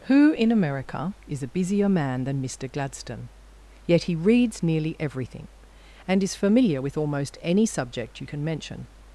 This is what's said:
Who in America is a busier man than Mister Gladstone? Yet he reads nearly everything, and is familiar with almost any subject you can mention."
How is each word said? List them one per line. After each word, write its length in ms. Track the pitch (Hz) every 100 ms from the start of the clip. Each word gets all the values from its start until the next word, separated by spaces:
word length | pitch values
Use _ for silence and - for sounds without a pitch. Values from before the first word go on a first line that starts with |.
Who 260 | - 277 294
in 180 | - 226
America 600 | 226 156 139 131 - 160 - -
is 160 | 143
a 100 | 131
busier 340 | 180 180 202 202
man 360 | 185 139 127
than 180 | 131 135
Mister 260 | 131 - 135
Gladstone? 640 | 143 139 - - 117 120 - - - - -
Yet 200 | - 170
he 120 | - 165
reads 480 | 180 240 240 -
nearly 340 | 170 160 156 -
everything, 520 | 156 131 123 - - - - - - - -
and 160 | 190
is 120 | 190 -
familiar 460 | 196 233 240 135
with 160 | 139 156
almost 400 | 151 143 139 -
any 240 | 160 190 220
subject 540 | - 123 123 110 -
you 80 | 131
can 180 | 147
mention." 440 | 151 156 - - - - -